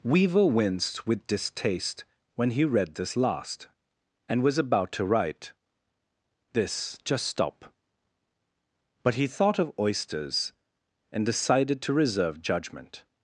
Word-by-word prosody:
Weaver 185 Hz, +9 st, +5 dB
winced 100 Hz, -, +1 dB
with 115 Hz, -3 st, -1 dB
distaste 105 Hz, -2 st, -2 dB, 0.3 s
when 120 Hz, +1 st, +1 dB
he 145 Hz, +7 st, +3 dB
read 115 Hz, -, +1 dB
this 90 Hz, -, -5 dB
last, 125 Hz, +1 st, -2 dB, 0.6 s
and 120 Hz, +2 st, +1 dB
was 140 Hz, +3 st, +3 dB
about 125 Hz, -11 st, +2 dB
to 100 Hz, -, -2 dB
write, 100 Hz, -7 st, -1 dB, 1.0 s
"This -, -, -2 dB
just -, -, 0 dB
stop." -, -, -3 dB, 1.3 s
But 125 Hz, -2 st, +3 dB
he 140 Hz, +2 st, +1 dB
thought 200 Hz, +10 st, +2 dB
of 175 Hz, -4 st, +1 dB
oysters, 75 Hz, -9 st, -1 dB, 0.6 s
and 110 Hz, -, -1 dB
decided 135 Hz, +4 st, +2 dB
to 140 Hz, -, -1 dB
reserve 100 Hz, -, +1 dB
judgment. -, -, -5 dB
120 Hz, 120 wpm, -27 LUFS, 100-140 Hz, 1.3 s, Weaver